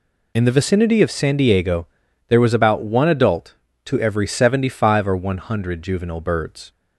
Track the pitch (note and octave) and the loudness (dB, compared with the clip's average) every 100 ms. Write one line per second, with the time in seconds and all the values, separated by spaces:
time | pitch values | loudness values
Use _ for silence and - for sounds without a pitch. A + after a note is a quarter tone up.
0 | _ _ _ A2+ A#2+ C3 - G3+ A3+ A3+ | _ _ _ 0 2 2 2 2 2 2
1 | D#3 - C#3+ C#3 C3 F#2+ F2+ E2+ E2 _ | 2 0 -2 2 2 2 2 -4 -6 _
2 | _ _ _ A#2 A#2+ A2+ A2 G#2+ G#2+ A2+ | _ _ _ 2 4 2 2 0 -2 0
3 | D#3+ C#3+ A#2+ E2+ - _ _ _ - C3 | 0 2 0 0 -8 _ _ _ -6 -4
4 | A2 G#2 G2+ - B2 C3+ C3 - A2 G#2+ | -2 -2 -6 0 0 0 -4 0 0 2
5 | G2 F#2 F#2+ F#2 - A2 F2+ E2+ F2 F#2 | 0 -2 -4 -8 -6 -6 -6 -8 -6 -6
6 | E2+ E2 E2+ E2 D#2 - - _ _ | -6 -8 -4 -4 -4 -14 -20 _ _